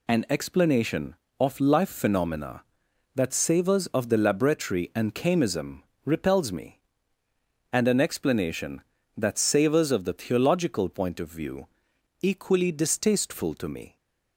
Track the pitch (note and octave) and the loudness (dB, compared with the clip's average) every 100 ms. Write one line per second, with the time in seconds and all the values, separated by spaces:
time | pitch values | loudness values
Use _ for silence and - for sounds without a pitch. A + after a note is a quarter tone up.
0 | - A#2 - C#3+ - F#3 E3+ B2+ A2 E2 | 0 -2 0 -4 0 2 4 2 0 -4
1 | C#2 - _ _ C3 - C#3 D3+ F#3+ - | -6 -12 _ _ -2 2 2 4 2 0
2 | A2 G2 E2+ D#2 C#2 A#1+ _ _ _ _ | 0 2 0 -4 -8 -14 _ _ _ _
3 | _ C3 B2+ - - E3+ F#3 G3 E3+ C3 | _ -4 -2 0 0 2 2 0 0 -4
4 | A#2+ A2 G#2+ G2 C3 D#3 - F#2 F2 A2+ | 0 2 4 4 0 0 -2 -2 -2 -2
5 | A2 - F3 F3+ A2+ E2+ C#2+ C#2 _ _ | -2 -2 0 2 0 -2 -8 -14 _ _
6 | C3 D#3+ F#3+ F#3+ C3 F2 A1+ _ _ _ | -4 0 2 2 0 -8 -10 _ _ _
7 | _ _ _ _ _ _ _ B2 B2 B2+ | _ _ _ _ _ _ _ 2 2 2
8 | D#3+ - C#3+ A#2 E2 - D2 C#2 _ _ | 0 0 0 0 0 -4 -10 -12 _ _
9 | _ - G#2 - - D3 D#3 D#3 D3+ A#2 | _ -4 -2 0 0 4 4 2 2 0
10 | F2+ - - B2 C3+ F3+ E3+ - F2+ - | -2 -8 -2 2 4 2 0 -2 -2 -2
11 | F2+ E2 D#2+ D#2+ C#2+ C2+ C2+ _ _ _ | -4 -4 -10 -6 -8 -8 -14 _ _ _
12 | _ _ F#3 F#3+ - F#3 F3+ D3 D#3 - | _ _ -2 -2 0 0 0 -2 -2 0
13 | - G#2 - - F2 D2 D#2+ B1+ A1+ _ | 0 0 -2 -4 -6 -4 -8 -10 -14 _
14 | _ _ _ | _ _ _